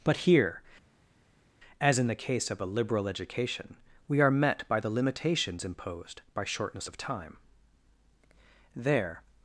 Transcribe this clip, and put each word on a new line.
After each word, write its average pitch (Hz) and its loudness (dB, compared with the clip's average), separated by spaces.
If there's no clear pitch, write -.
But 151 2
here, 131 6
as 139 4
in 123 2
the 110 0
case - -4
of 95 -6
a 95 -4
liberal 104 0
education, - -6
we 143 2
are 139 6
met 139 2
by 110 2
the 107 -2
limitations 127 -2
imposed 87 -10
by 101 -4
shortness - -6
of - -14
time. 90 -8
There 117 0